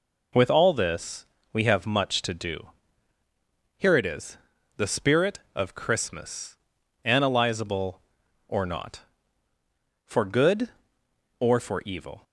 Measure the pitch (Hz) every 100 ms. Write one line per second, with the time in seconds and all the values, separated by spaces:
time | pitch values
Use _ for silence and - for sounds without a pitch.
0 | _ _ _ 123 123 151 185 139 90 85
1 | - - _ _ _ 110 113 98 110 104
2 | 95 - - 87 87 78 - _ _ _
3 | _ _ _ _ _ _ _ _ 196 151
4 | 95 71 - - _ _ _ - 101 -
5 | 139 156 190 - _ - 95 - - 117
6 | - 80 - - - _ _ _ _ _
7 | 113 127 139 123 120 110 104 98 95 -
8 | _ _ _ _ _ 104 92 76 - -
9 | _ _ _ _ _ _ _ _ _ _
10 | _ - 101 117 151 208 240 _ _ _
11 | _ _ _ _ 120 120 - 92 104 90
12 | 71 - _